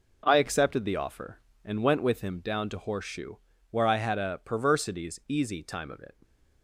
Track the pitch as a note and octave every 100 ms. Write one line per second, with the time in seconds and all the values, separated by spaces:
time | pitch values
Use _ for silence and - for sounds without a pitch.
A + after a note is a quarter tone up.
0 | _ _ - D3 C#3 - C#3 C3+ G#2 F2
1 | C#2 - - - _ _ - G#2+ B2 D3+
2 | B2 A2+ G2 F2+ G#2+ G#2+ G#2 G2 - G2+
3 | - - B1+ - _ _ _ A2+ A2+ A2
4 | A2 G#2 F#2+ F2 - A2+ C3+ D3 - F2+
5 | E2+ - - D3 B2 F2+ - F#2 D2+ A1
6 | - _ _ _ _ _